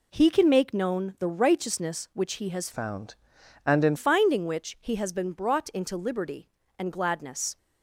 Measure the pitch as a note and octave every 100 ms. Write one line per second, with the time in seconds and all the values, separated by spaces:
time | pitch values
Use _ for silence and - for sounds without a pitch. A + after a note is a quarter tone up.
0 | _ - D#4 F4 F4 C4 C4+ G3+ F#3 F#3
1 | F#3+ - F3 E3+ B3+ F4 A#3 - E3 E3
2 | - - F#3 - G3 F3+ F3 - A2 G2
3 | G#2+ - _ _ - - - D3 D3+ D3+
4 | C#4+ E4+ G#4+ A#3+ E3 D#3+ - - - G#3+
5 | G3+ F#3 F#3 E3+ G3+ D4 - F#3+ F3+ F#3
6 | G3+ A#3 E3 C#3 - _ _ - F#3 F3
7 | F3 E3+ C#3+ B2+ - - _ _